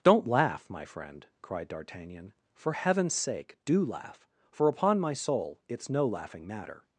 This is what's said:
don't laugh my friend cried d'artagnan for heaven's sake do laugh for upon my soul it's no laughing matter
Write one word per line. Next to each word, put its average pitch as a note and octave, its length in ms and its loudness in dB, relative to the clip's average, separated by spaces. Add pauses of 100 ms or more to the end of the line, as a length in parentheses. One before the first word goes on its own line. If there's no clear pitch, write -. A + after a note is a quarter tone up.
don't G#3 240 8
laugh B2+ 420 2
my D#2+ 160 -10
friend D2 420 -14 (140)
cried E2+ 260 -8
d'artagnan F2 680 -12 (200)
for - 200 -2
heaven's F#3 420 0
sake - 520 -6
do F3+ 180 4
laugh - 420 -8 (240)
for D3+ 180 2
upon G3 320 2
my D#3 140 -2
soul G2+ 540 -2
it's A#2+ 220 -8
no C#3 160 2
laughing E2+ 420 -6
matter G2+ 360 -12 (140)